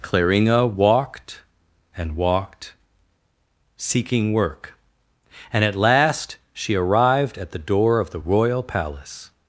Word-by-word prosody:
Clarinha 105 +6 +2
walked 110 +5 0 0.5
and 80 -5 -8
walked 90 +3 -3 1.0
seeking 115 -3 -1
work, 110 -2 -3 0.7
and 105 - +1
at 105 -1 +1
last 130 +9 +2 0.2
she 110 - -4
arrived 120 +8 +2
at 95 -4 -11
the - - -9
door 105 +8 +1
of 105 - -5
the 85 - -9
royal 110 +10 0
palace. 75 -8 -8
105 Hz, 115 wpm, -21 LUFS, 90-120 Hz, 1.0 s, Clarinha